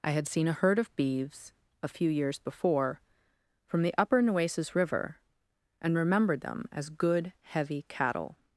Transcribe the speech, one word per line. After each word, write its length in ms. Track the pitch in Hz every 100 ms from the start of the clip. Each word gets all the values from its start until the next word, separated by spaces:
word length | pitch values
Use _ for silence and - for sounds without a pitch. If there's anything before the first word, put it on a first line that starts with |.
I 80 | 151
had 160 | 151 147
seen 200 | 165 160
a 60 |
herd 280 | 156 185 202
of 160 | 226 -
beeves, 560 | 135 131 135 - - _ _ _
a 60 | 147
few 200 | - 165
years 300 | 151 139 -
before, 640 | - - 139 139 131 135 _ _ _ _ _ _ _
from 160 | 170
the 120 | 170 -
upper 240 | 208 254
Nueces 520 | 240 185 170 - 156
River, 460 | 175 175 - - - _ _ _ _ _ _
and 140 | 165 165
remembered 480 | 165 196 214 143
them 240 | - 58 -
as 180 | - 151
good 440 | 156 170 175 175 _
heavy 420 | - 160 147 147 -
cattle. 500 | - 131 101 78 - _